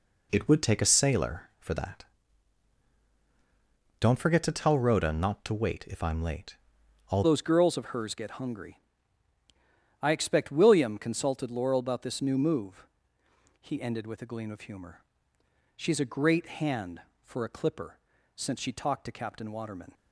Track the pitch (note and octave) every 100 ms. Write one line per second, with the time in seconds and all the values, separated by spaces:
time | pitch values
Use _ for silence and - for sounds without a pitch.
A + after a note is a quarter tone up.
0 | _ _ _ G2+ - D#3 - G#2 - -
1 | C#3 A2+ A#1+ E2 - _ - C#2 C#2 -
2 | - _ _ _ _ _ _ _ _ _
3 | _ _ _ _ _ _ _ _ _ _
4 | A2 B2+ E3 D#3+ E3 D#3 D#3 C#3+ A#2+ G#2
5 | D#2 D#2 F#2+ G#2 - G#2+ G#2+ - - G2
6 | E2 D#2+ E2 D2+ - - _ _ _ _
7 | _ F#2+ E3 D3 - E3 F3 C#3+ - B2
8 | G#2+ - G#2+ - C3 G#2+ E2+ - _ _
9 | _ _ _ _ _ _ _ _ _ _
10 | C#3+ D#3 - D#3+ - C#3 A3 G3 A#2+ G#2
11 | A#2 A2+ C#3+ C3+ B2 A#2+ C3 C3 B2+ B2
12 | B2+ - C3+ C3+ D#3 D3 G2 - - _
13 | _ _ _ _ _ _ - - B2 A2+
14 | A2 G#2+ A#2 A#2 A2 G#2 - G2 F2 -
15 | _ _ _ _ _ _ _ - - D#3
16 | C3 - D#3 E3 - - D3+ B2 F#2 F2+
17 | - _ _ - A2+ - D#3+ - E2 -
18 | _ _ _ - - B2+ - - D3 C3+
19 | - - A2 - A2 A2 G#2+ F#2+ E2+ _
20 | _